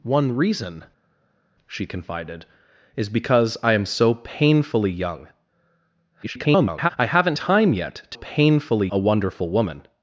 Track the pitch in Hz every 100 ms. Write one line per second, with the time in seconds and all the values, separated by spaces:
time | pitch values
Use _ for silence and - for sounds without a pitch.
0 | 117 143 139 120 190 214 92 82 - _
1 | _ _ _ _ _ _ _ - 98 95
2 | - 85 82 85 - _ _ _ _ -
3 | 104 113 117 123 113 - 117 107 101 -
4 | 117 117 - - 147 151 147 117 101 87
5 | 90 78 73 _ _ _ _ _ _ _
6 | _ _ - - - 151 110 80 170 -
7 | 113 175 175 147 - 202 214 98 78 -
8 | - - - - 151 151 - 110 95 98
9 | 101 107 95 - 87 98 101 69 - _